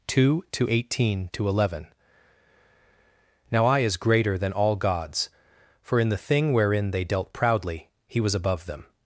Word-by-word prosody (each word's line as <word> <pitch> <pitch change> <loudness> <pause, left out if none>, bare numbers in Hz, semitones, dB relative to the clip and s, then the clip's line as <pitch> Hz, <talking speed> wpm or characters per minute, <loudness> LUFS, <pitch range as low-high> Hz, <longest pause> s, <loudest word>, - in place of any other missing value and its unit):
Two 140 +6 +3
to 125 - 0
eighteen 115 -5 0
to 105 - -3
eleven 100 -3 -1 1.6
Now 115 0 +4
I 135 +3 +5
is 110 -7 +1
greater 115 -1 +2
than 95 0 -2
all 105 +2 +1
gods: 90 -6 -2 0.5
for 125 - +1
in 115 -1 +2
the 105 - 0
thing 145 +6 +1
wherein 105 -3 +2
they 95 -1 -2
dealt 95 +1 -4
proudly 95 -9 -1 0.2
he - - -3
was 105 -3 +1
above 95 -3 -2
them. 85 - -11
105 Hz, 160 wpm, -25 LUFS, 95-115 Hz, 1.6 s, I